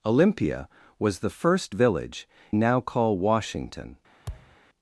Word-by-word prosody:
Olympia 160 - +2 0.3
was 105 -4 -1
the - - -3
first 175 +1 0
village 115 - 0 0.3
now 120 +4 +3
call 115 -6 0
Washington. 90 - -3
110 Hz, 100 wpm, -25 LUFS, 100-125 Hz, 0.3 s, now